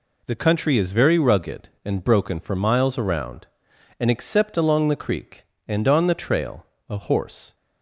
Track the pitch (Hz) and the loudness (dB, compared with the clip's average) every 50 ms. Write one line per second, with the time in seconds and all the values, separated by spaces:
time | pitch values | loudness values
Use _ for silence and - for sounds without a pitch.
0 | _ _ _ _ _ - 117 - - 160 170 160 - 160 139 113 92 90 95 110 | _ _ _ _ _ -8 -8 0 2 2 2 2 0 0 2 2 0 0 2 2
1 | 127 156 170 170 147 127 107 95 87 82 60 - - _ _ _ _ 104 101 95 | 4 4 4 4 4 4 2 2 0 -4 -10 -10 -14 _ _ _ _ -6 -6 -2
2 | 90 120 113 104 - - 90 82 - - 101 92 101 107 120 127 131 135 131 - | 2 2 2 2 2 0 -6 -6 -4 -4 -2 0 0 0 2 2 0 -2 -2 -2
3 | 110 95 85 78 64 60 64 - - _ _ _ _ _ _ _ _ _ _ _ | -2 -2 -2 -2 -4 -8 -12 -16 -20 _ _ _ _ _ _ _ _ _ _ _
4 | 123 117 120 - - - - 208 214 - - 170 160 156 151 156 156 151 147 147 | 0 0 0 0 -4 -2 0 0 0 0 -2 0 2 2 2 2 2 0 -2 -2
5 | - - 95 67 - _ - - _ _ _ _ _ - 107 104 107 127 143 160 | -2 -4 -4 -4 -4 _ -20 -20 _ _ _ _ _ -4 -4 0 2 2 2 2
6 | 175 180 170 - - - 117 82 71 57 52 90 - _ _ _ _ _ 107 101 | 2 0 -2 -2 -2 -2 -2 -2 -2 -4 -10 -14 -18 _ _ _ _ _ -8 -8
7 | - - 143 95 - - - - - - _ _ _ _ _ _ | -2 0 0 0 0 -4 -12 -16 -16 -18 _ _ _ _ _ _